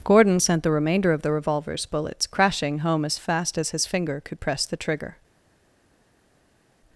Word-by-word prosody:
Gordon 200 -3 +7
sent 175 -2 +3
the 165 - +2
remainder 165 +4 +2
of 155 0 -1
the 150 - 0
revolver's 150 -1 -2
bullets 155 0 -3
crashing 155 -7 +1
home 160 -1 0
as 150 - -1
fast 165 -1 -2
as 160 -1 -1
his 160 -2 +1
finger 155 -7 -3
could - - -13
press - - -1
the - - -7
trigger. - - -5
160 Hz, 165 wpm, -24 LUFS, 150-175 Hz, -, Gordon